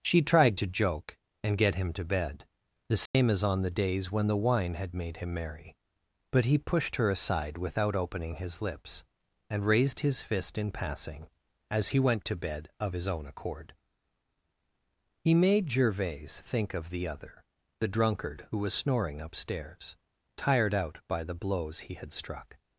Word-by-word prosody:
She 175 - +6
tried 150 - +6
to 100 - 0
joke 90 - -2 0.3
and 105 -1 0
get 105 -2 +4
him 90 -3 -3
to 90 -1 -6
bed, 80 -6 -3 0.4
the - - +2
same 130 -3 +6
as 105 -1 +3
on 95 -2 +2
the 90 -1 -1
days 95 -1 -1
when 105 -1 +1
the 105 -1 +2
wine 105 -6 +1
had 90 0 -7
made 85 -2 -6
him 90 0 -6
merry; 80 -1 -8 0.6
but 125 -3 +4
he 145 +4 +5
pushed 165 +3 -1
her 115 -6 +2
aside 80 -5 +2
without 100 +3 -1
opening 85 -2 -4
his 90 -2 -7
lips, - - -3 0.5
and 105 -1 -2
raised 120 +5 +4
his 145 -3 +3
fist 95 -1 -2
in 105 -1 -2
passing 80 -3 -5 0.4
as 110 -1 +3
he 135 - +3
went 120 -6 +2
to - - -1
bed 75 -2 -7
of 100 -4 -3
his 90 +1 -5
own 85 -6 -3
accord. 70 - -10 1.5
He 165 - +4
made 185 -1 +5
Gervaise 95 - 0
think 105 -5 -3
of 85 -1 -6
the 90 0 -4
other, 75 -3 -11 0.4
the 110 - 0
drunkard 110 0 -1
who 110 - -2
was 100 -1 +2
snoring 100 - +2
upstairs, 80 +3 -5 0.4
tired 115 -7 +2
out 90 -7 -2
by 85 - -3
the 85 +2 -7
blows 85 -4 -2
he - - -10
had - - -12
struck. - - -5
95 Hz, 175 wpm, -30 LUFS, 85-110 Hz, 1.5 s, She